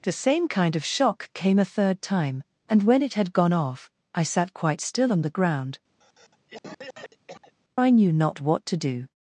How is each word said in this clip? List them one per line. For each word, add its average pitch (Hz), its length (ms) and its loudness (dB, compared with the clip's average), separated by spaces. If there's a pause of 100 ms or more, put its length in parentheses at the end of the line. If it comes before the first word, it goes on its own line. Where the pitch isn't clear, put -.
The 185 80 -2
same 311 360 0
kind 170 280 0
of 156 80 -2
shock - 520 -2
came 190 240 2
a 196 60 4
third 190 360 -2
time; 143 420 -4 (240)
and 214 140 4
when 247 220 4
it 269 100 -4
had 196 200 -2
gone 175 200 4
off, 139 380 -4 (240)
I 170 80 0
sat 175 280 -2
quite 156 300 -2
still 247 300 -2
on 175 100 2
the 151 80 -2
ground, 147 480 -2 (2000)
I 254 160 2
knew 208 220 6
not 156 280 0
what 147 260 -2
to 185 100 -4
do. 131 320 -6 (180)